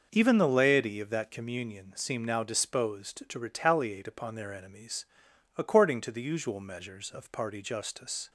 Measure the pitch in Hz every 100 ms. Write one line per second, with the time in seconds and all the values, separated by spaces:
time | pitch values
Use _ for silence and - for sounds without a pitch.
0 | _ 214 226 226 156 127 135 139 113 104
1 | 104 110 110 - 117 123 120 101 95 -
2 | - 123 113 113 107 110 - 131 113 101
3 | 101 - - 127 117 - 160 165 117 98
4 | 98 - 117 110 101 98 95 101 113 -
5 | - _ _ _ _ - 170 220 196 120
6 | 123 117 131 160 135 98 98 90 92 95
7 | - - - - 110 101 98 113 - -
8 | - - -